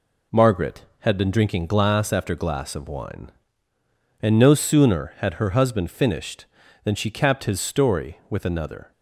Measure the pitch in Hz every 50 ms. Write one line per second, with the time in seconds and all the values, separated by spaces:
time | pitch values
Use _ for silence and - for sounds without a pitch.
0 | _ _ _ _ _ _ - 113 113 113 101 87 80 64 - - - _ _ _
1 | - 117 101 92 101 95 95 113 107 101 - 90 85 82 104 104 101 104 104 107
2 | 104 - 110 92 - - 87 76 85 82 73 67 67 - - 76 67 - 76 65
3 | 57 50 50 50 - - _ _ _ _ _ _ _ _ _ _ _ _ _ _
4 | _ _ _ _ - 110 110 110 123 139 151 143 - - - 151 143 123 95 76
5 | 67 - - - - 98 82 - 107 95 87 127 135 127 113 107 87 - - -
6 | 143 123 85 65 - - - - - _ _ _ _ - _ _ _ 107 104 -
7 | - 113 - - 156 139 135 - - 123 101 92 - - - - 139 127 98 78
8 | 65 67 - _ _ _ 107 98 - 92 85 82 78 69 50 50 50 _ _ _